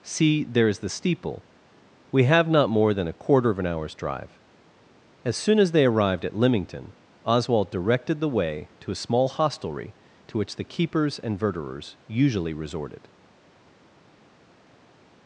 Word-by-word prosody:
See, 155 -4 +2
there 120 -2 +3
is 105 0 -1
the 100 -3 -6
steeple; 170 - -4 0.7
we 135 -1 +5
have 165 +5 +5
not 150 -4 +5
more 110 -1 +3
than 95 -4 -3
a 80 - -6
quarter 130 -4 +3
of 100 -3 -2
an 95 - -2
hour's 80 -3 -5
drive." - - -9 0.8
As 120 -2 -2
soon 215 - +3
as 195 -4 +5
they 155 -4 +5
arrived 100 -7 +2
at - - -6
Lymington, 115 -5 0 0.3
Oswald 115 -4 +1
directed 125 - -1
the 155 0 0
way 75 - -3
to - - -8
a - - -5
small 125 +2 +1
hostelry 140 +1 -4 0.3
to - - -6
which - - -4
the - - -7
keepers 160 -4 -2
and 110 -3 -5
verderers 80 -9 -6
usually 110 - 0
resorted. 75 -3 -10
115 Hz, 155 wpm, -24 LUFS, 95-145 Hz, 0.8 s, we